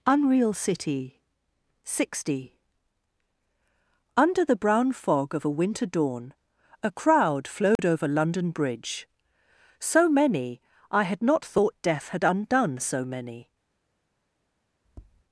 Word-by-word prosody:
Unreal 260 -4 +4
City, 150 -9 -4 0.6
sixty 135 -4 -4 1.6
Under 360 +4 +5
the 270 -7 +2
brown 230 +4 +2
fog 145 - -1
of 155 - -5
a - - +1
winter 180 +11 -2
dawn, 140 - -3 0.5
A 220 - -1
crowd 210 - +2
flowed 205 0 +1
over 165 -2 +1
London 165 +5 0
Bridge, 150 - -5 0.7
so 330 +2 +4
many, 160 - +1 0.3
I 205 +2 +3
had 205 +2 -5
not 290 +7 +2
thought 205 +1 +1
death 165 -5 -2
had 180 +1 -5
undone 210 - +1
so 130 0 -2
many. 120 -2 -11
180 Hz, 110 wpm, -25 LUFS, -, 1.6 s, Under